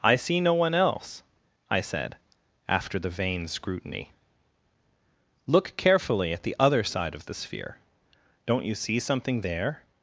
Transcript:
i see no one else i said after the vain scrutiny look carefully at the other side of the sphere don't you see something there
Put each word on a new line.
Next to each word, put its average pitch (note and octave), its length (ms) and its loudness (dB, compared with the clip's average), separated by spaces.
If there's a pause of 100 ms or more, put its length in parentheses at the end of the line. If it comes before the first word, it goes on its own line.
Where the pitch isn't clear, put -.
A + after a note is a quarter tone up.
i A2+ 120 8
see F3 260 -2
no E3+ 120 4
one E3 200 2
else - 500 0 (460)
i G2 120 4
said - 360 -6 (500)
after F#2 300 -2
the F2+ 120 -4
vain F2+ 380 -4
scrutiny - 640 -8 (1300)
look F3 300 4
carefully A#2 560 2
at F2 100 -6
the - 160 -4
other C3+ 240 6
side F2 320 -4
of - 100 -16
the - 80 -10
sphere - 440 -10 (680)
don't A#2 200 0
you G#2+ 100 -2
see A2+ 240 -2
something B2+ 420 -2
there F#2+ 440 -4 (200)